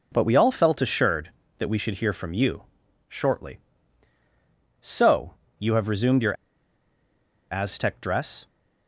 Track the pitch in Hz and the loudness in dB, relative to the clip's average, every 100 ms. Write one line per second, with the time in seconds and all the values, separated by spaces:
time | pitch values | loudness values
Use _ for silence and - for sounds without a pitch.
0 | _ - 113 123 247 - 160 156 120 - | _ -2 2 4 4 4 0 2 -2 0
1 | 113 80 78 _ _ _ - 107 - 95 | 0 0 -6 _ _ _ -4 -2 -4 -2
2 | 110 95 85 92 127 76 - _ _ _ | -4 -4 -6 -2 -2 -2 -16 _ _ _
3 | _ - 139 120 71 64 _ _ _ _ | _ -4 -2 -2 -8 -16 _ _ _ _
4 | _ _ _ _ _ _ _ _ - - | _ _ _ _ _ _ _ _ -8 4
5 | 233 90 64 - _ _ 110 110 104 101 | 4 4 -2 -18 _ _ 0 0 0 0
6 | 123 131 110 - _ _ _ _ _ _ | 2 2 2 -4 _ _ _ _ _ _
7 | _ _ _ _ _ 95 101 - 110 - | _ _ _ _ _ -6 -4 -2 -4 -4
8 | 95 98 147 - - _ _ _ | -4 -4 -4 -8 -12 _ _ _